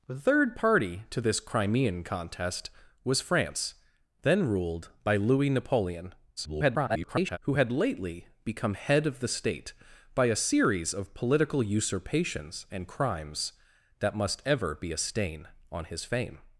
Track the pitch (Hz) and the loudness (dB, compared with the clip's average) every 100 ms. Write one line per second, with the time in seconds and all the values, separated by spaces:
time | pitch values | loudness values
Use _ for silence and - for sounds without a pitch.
0 | - 131 254 294 269 - 226 214 98 87 | -10 0 4 4 4 2 4 4 2 -4
1 | - - 113 104 - 117 101 120 127 87 | -6 0 0 0 -2 0 2 2 2 -2
2 | 85 92 82 - 90 - - - - _ | -6 -6 -6 -6 -4 -4 -12 -20 -20 _
3 | 123 135 - 175 80 - - - _ _ | -2 -2 0 0 0 -4 -8 -10 _ _
4 | _ _ 131 196 147 98 87 82 - _ | _ _ 2 2 2 0 0 -6 -10 _
5 | 110 104 107 135 143 131 - 127 92 85 | 0 2 4 4 4 0 2 0 0 -4
6 | 90 - _ - 78 78 147 123 131 - | -12 -18 _ -12 -6 0 2 2 0 -2
7 | - - 185 87 - 139 120 127 240 - | -2 -2 -2 -2 0 2 2 2 0 0
8 | 92 85 - _ - 107 110 95 - 147 | -6 -6 -14 _ -8 -2 -2 -2 2 4
9 | 156 131 120 - 120 73 - - - - | 2 -2 -4 -2 -4 -4 -10 -18 -20 -20
10 | - - 123 107 - 294 208 95 82 92 | -6 2 2 2 2 4 4 2 -2 -6
11 | 98 - 120 151 156 147 104 107 - 95 | -8 -4 2 4 4 2 2 0 0 -4
12 | - - 175 - 76 - - 98 90 - | -2 -2 -2 -6 -10 -14 -10 -10 -10 -4
13 | 135 85 76 76 - _ _ _ _ _ | -2 -2 -8 -8 -10 _ _ _ _ _
14 | 104 104 101 - 135 143 87 76 87 78 | -2 0 -2 -2 -2 0 0 -4 -6 -4
15 | - 113 92 78 - - - 85 80 85 | -4 -2 -4 -6 -16 -20 -10 -10 -8 -10
16 | - 123 120 67 - | -4 -4 -4 -10 -20